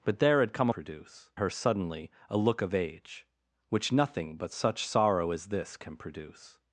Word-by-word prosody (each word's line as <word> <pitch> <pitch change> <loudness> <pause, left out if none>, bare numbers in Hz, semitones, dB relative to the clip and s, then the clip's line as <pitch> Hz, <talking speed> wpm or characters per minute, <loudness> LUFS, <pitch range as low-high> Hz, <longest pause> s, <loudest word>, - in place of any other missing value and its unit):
But 105 -1 -1
there 145 0 +6
had - - +2
come 130 -3 +2
produce 80 -9 -7
her - - -1
suddenly 85 -7 -2 0.2
a 105 - -2
look 115 +2 +2
of 100 -1 -2
age, 80 -4 -5 0.4
which 110 +3 0
nothing 130 - +1
but - - -8
such - - -1
sorrow 95 -6 +3
as 85 +3 -5
this 100 -1 -5
can - - -14
produce. 75 -1 -15
100 Hz, 180 wpm, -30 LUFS, 80-110 Hz, 0.4 s, there